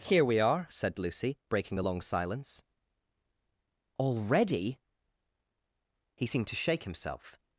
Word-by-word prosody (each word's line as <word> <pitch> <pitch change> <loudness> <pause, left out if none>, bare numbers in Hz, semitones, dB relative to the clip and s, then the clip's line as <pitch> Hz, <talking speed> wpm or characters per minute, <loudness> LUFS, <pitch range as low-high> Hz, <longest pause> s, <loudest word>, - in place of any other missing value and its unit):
'Here 185 -7 +6
we 115 -3 +4
are,' 155 +11 +4
said 95 -1 -2
Lucy, 105 - -2
breaking 95 -1 -1
the 95 - -1
long 95 -2 -1
silence. 90 +12 -2 1.4
'Already?' 120 -6 +2 1.4
He 125 - -2
seemed 120 -3 0
to - - -4
shake 165 -1 +1
himself. 90 -4 -5
110 Hz, 120 wpm, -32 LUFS, 95-135 Hz, 1.4 s, Here